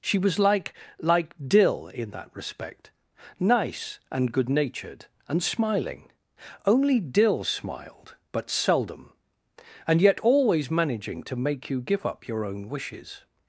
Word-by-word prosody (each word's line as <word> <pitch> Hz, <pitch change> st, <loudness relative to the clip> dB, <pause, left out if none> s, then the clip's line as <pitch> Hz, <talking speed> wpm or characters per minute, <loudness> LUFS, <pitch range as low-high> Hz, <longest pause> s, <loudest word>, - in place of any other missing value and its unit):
She 200 Hz, -, +1 dB
was 190 Hz, -1 st, +1 dB
like 200 Hz, -3 st, +3 dB, 0.3 s
like 170 Hz, 0 st, +2 dB
Dill 205 Hz, +6 st, +5 dB
in 115 Hz, -3 st, -8 dB
that -, -, -12 dB
respect: -, -, -10 dB, 0.5 s
nice 215 Hz, +2 st, 0 dB
and 130 Hz, -2 st, -1 dB
good 130 Hz, 0 st, 0 dB
natured 140 Hz, -1 st, -2 dB, 0.2 s
and 170 Hz, +4 st, 0 dB
smiling 220 Hz, -3 st, -1 dB, 0.6 s
only 255 Hz, +3 st, +4 dB
Dill 205 Hz, -, +3 dB
smiled -, -, -6 dB, 0.2 s
but -, -, -5 dB
seldom -, -, 0 dB, 0.7 s
and 165 Hz, 0 st, +4 dB
yet 200 Hz, +1 st, +6 dB
always 225 Hz, -, +3 dB
managing 145 Hz, -11 st, -1 dB
to 130 Hz, -, -7 dB
make 140 Hz, +2 st, -3 dB
you 130 Hz, -2 st, -2 dB
give 200 Hz, +9 st, -2 dB
up -, -, -6 dB
your 110 Hz, -2 st, -3 dB
own 100 Hz, +1 st, -8 dB
wishes. -, -, -9 dB
165 Hz, 140 wpm, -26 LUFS, 130-205 Hz, 0.7 s, yet